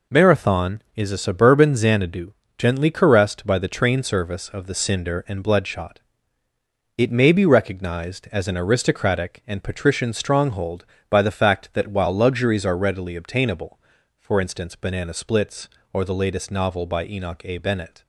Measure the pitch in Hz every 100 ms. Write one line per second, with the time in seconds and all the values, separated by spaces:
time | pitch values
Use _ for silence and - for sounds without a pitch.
0 | _ 135 185 151 110 92 90 107 _ -
1 | 101 98 - 90 117 139 151 127 110 107
2 | 90 87 85 _ _ _ 120 131 156 -
3 | 175 110 104 - 101 95 92 - 123 131
4 | - 98 87 87 - 101 92 90 - 95
5 | 87 87 - 98 101 104 95 - 82 _
6 | _ _ _ _ _ _ _ _ _ -
7 | 117 120 139 175 190 120 - 92 90 85
8 | 87 95 - 104 92 90 90 120 - -
9 | 101 87 87 - - 98 - - 143 -
10 | 123 107 - 139 143 98 85 87 _ _
11 | _ 104 101 - 107 98 - - 104 98
12 | 90 95 120 123 123 107 95 90 98 92
13 | 90 85 - 127 127 87 - _ _ _
14 | _ _ _ 104 92 - 85 - 98 90
15 | 87 80 - 110 101 - - _ _ 98
16 | 95 95 98 92 - 98 95 90 87 85
17 | 92 101 90 82 95 87 101 98 90 _